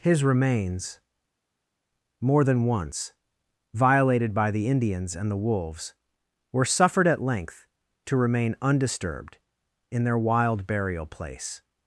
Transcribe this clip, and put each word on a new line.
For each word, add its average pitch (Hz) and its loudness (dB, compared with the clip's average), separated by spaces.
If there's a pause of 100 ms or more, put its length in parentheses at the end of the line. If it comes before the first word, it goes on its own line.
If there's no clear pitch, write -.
His 170 2
remains, 127 0 (1200)
more 139 2
than 123 2
once 95 -4 (600)
violated 127 4
by 107 0
the 107 -2
Indians 98 0
and 104 -4
the 101 -2
wolves, 98 -4 (580)
were 127 0
suffered 180 2
at 151 0
length 101 -6 (400)
to 135 0
remain 120 2
undisturbed 123 -2 (520)
in 120 -2
their 120 0
wild 113 0
burial 95 -2
place. - -14 (240)